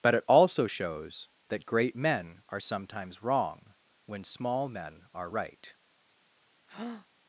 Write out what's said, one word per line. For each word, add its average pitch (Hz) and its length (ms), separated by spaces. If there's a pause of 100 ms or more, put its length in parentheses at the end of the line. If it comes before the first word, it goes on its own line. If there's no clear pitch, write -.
But 120 140
it 117 120
also 143 400
shows 78 600 (220)
that 104 160
great 117 300
men 101 540
are 101 120
sometimes 98 640
wrong 110 500 (320)
when 101 180
small 127 440
men 85 460
are 90 160
right. - 460 (1600)